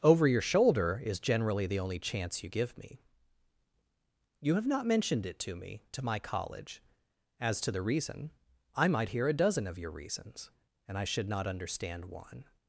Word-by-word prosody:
"Over 160 0 +9
your 125 -4 +4
shoulder 85 +2 +5
is 105 -5 -3
generally 110 -4 +1
the 100 +1 -1
only 95 -2 -4
chance 90 +2 -3
you 85 - -9
give 120 +5 -3
me." - - -16 1.4
"You 155 +4 +3
have 215 +4 0
not 270 -2 +1
mentioned 220 - +2
it 90 - -8
to 95 - -4
me, 105 +5 -12
to 135 - -6
my 110 -4 -1
college. - - -7 0.6
As - - 0
to - - 0
the 95 - -3
reason, 145 +6 -2 0.4
I - - +5
might 110 0 +2
hear 125 +3 0
a 155 - +4
dozen 170 - +3
of 90 -1 -8
your 85 -2 -7
reasons, - - -9 0.4
and 100 0 -6
I 100 - -1
should 100 +2 -1
not 100 -1 -2
understand 90 -2 -5
one. 75 -8 -15
105 Hz, 185 wpm, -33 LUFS, 95-145 Hz, 1.4 s, Over